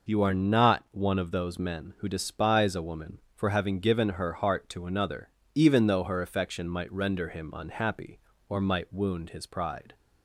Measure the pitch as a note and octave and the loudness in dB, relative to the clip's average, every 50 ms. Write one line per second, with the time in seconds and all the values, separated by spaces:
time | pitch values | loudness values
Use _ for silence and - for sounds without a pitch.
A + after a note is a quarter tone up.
0 | _ - G#2+ G#2 G2+ G2 F#2+ F#2 F#2+ G2+ G#2+ A2+ A#2+ A#2 G#2 - - _ - F#2+ | _ 0 2 2 2 2 2 0 0 2 4 6 6 6 6 4 -2 _ -8 -2
1 | G2 G2 F#2+ F#2 F2+ E2+ E2+ F#2 F2+ F2 F2 - F2+ F2+ E2+ D#2+ D#2+ F2+ - _ | 0 0 0 0 -2 -2 -4 -4 -4 -4 -4 -4 -6 -4 -6 -8 -10 -14 -12 _
2 | - G2 F#2+ F#2 - - - - G#2 A2 A2 A2 G#2+ G2 F2+ F2+ E2 E2+ E2 D#2+ | -6 -6 -4 -4 -6 -8 -2 0 2 4 4 4 4 2 0 -4 -6 -6 -8 -8
3 | D#2 D#2 - - _ _ _ - - G#2 G#2 G#2 F#2+ G2+ G2 F#2 E2+ A2+ A2+ A2+ | -10 -12 -16 -18 _ _ _ -4 -2 0 0 2 0 0 -4 0 2 2 4 4
4 | A2+ G#2 F2+ E2+ F#2 E2+ E2 - - G2+ F#2+ E2 - _ - F2+ F2 F2 F#2 G2+ | 4 2 2 0 -4 -4 -2 0 2 2 2 0 -2 _ -12 -10 -6 -4 -2 -2
5 | G2+ E2+ C#2+ - - _ _ _ _ _ _ C#3+ D#3 D3+ C#3 B2 A2 G#2 G2 F#2 | -2 -2 -4 -10 -10 _ _ _ _ _ _ 6 6 8 8 8 6 6 4 2
6 | F2 F2 F#2 F2+ F2+ - - G2 F#2 - - - F2 E2+ F2 F2 F2 - F2+ F#2+ | 0 -2 -4 -4 -4 -4 -4 -4 -4 -4 -6 -8 -6 -4 -4 -4 -6 -6 -4 -4
7 | G2 G2 G2 F2+ E2+ D#2+ - E2+ D#2+ D2 - - D2+ E2 - - A2+ A2 G2+ - | -2 -2 -2 -2 -4 -6 -8 -10 -10 -10 -10 -10 -12 -12 -6 -2 -2 -2 -2 -4
8 | - E2+ F2 - _ _ _ _ _ _ G2+ G2+ G2 F#2+ F#2 F2 E2 _ - F#2+ | -12 -16 -16 -20 _ _ _ _ _ _ -4 -2 0 0 0 0 -2 _ -4 -2
9 | G2+ G2 F#2 E2+ E2 - - D#2 - - - - F2 D#2+ D2 - - - - _ | -2 -2 -2 -4 -8 -10 -12 -14 -16 -10 -6 -6 -6 -6 -6 -10 -14 -18 -20 _
10 | _ _ _ _ | _ _ _ _